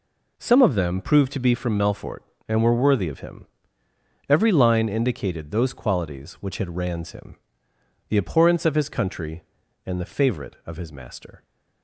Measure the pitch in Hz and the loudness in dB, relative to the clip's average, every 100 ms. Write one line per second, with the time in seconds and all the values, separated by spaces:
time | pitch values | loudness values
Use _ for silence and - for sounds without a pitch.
0 | _ _ _ _ - 254 226 104 87 92 | _ _ _ _ 2 4 6 4 0 -2
1 | - 147 135 135 123 120 120 101 104 101 | 2 4 4 0 0 0 0 0 0 0
2 | 69 53 _ _ - 110 117 120 139 131 | -8 -10 _ _ -2 2 2 4 2 2
3 | 87 69 - 50 - _ _ _ _ _ | 0 -4 -12 -14 -20 _ _ _ _ _
4 | _ _ - 156 220 175 120 113 110 110 | _ _ 0 2 4 4 4 4 2 0
5 | 120 120 98 78 76 104 127 - 113 92 | -2 -2 -4 -4 -4 -2 -2 -2 -2 0
6 | 80 69 71 - 98 - 90 85 90 85 | -2 -8 -12 -8 -8 -4 -4 -2 -4 -4
7 | 82 - - - _ _ _ _ _ _ | -8 -12 -16 -20 _ _ _ _ _ _
8 | _ 104 - 165 170 175 160 147 143 - | _ -2 0 2 4 4 0 0 -2 -2
9 | 95 - 78 80 _ _ _ _ - 90 | -4 -4 -8 -8 _ _ _ _ -6 -6
10 | 87 - 139 82 65 _ - 80 82 71 | -6 0 0 0 -10 _ -12 -8 -8 -10
11 | 64 - - - _ _ _ _ | -14 -16 -18 -20 _ _ _ _